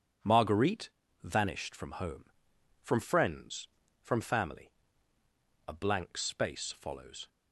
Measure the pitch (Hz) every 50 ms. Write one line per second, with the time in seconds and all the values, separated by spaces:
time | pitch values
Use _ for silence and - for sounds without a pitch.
0 | _ _ _ _ _ 101 113 120 113 98 104 104 123 165 220 - - - _ _
1 | _ _ _ _ - 90 - 110 104 95 67 - - - - - 80 69 - -
2 | 95 82 69 65 - _ _ _ _ _ _ _ _ _ _ _ _ - 127 117
3 | - - - 175 143 95 76 67 58 - - - - _ _ _ _ _ _ _
4 | _ - 131 113 - - 127 117 98 76 65 - - - _ _ _ _ _ _
5 | _ _ _ _ _ _ _ _ _ _ _ _ _ - 82 80 98 101 101 95
6 | 85 - - - - - - - 120 92 67 - - - - - - - 67 67
7 | 64 65 71 - - _ _ _ _ _